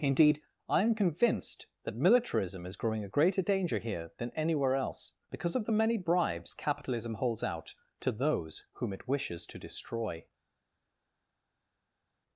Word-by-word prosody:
Indeed, 150 +2 +5 0.3
I - - +4
am 225 +2 +3
convinced 205 +1 +1 0.2
that - - -5
militarism 95 - +3
is 95 +2 -3
growing 110 -2 -1
a 100 - -7
greater 175 - +4
danger 190 -2 +1
here 85 -8 -5
than 120 0 -4
anywhere 150 -4 +2
else, 135 - -3
because 170 +7 -2
of 230 - -1
the 225 - 0
many 220 +1 +3
bribes 170 - +1
capitalism 115 -2 -2
holds 120 -1 -1
out - - -4 0.3
to - - +1
those 110 - -1
whom 100 - -3
it 95 - -10
wishes 130 -11 0
to - - -8
destroy. 110 -8 -3
135 Hz, 145 wpm, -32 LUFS, 110-180 Hz, 0.3 s, Indeed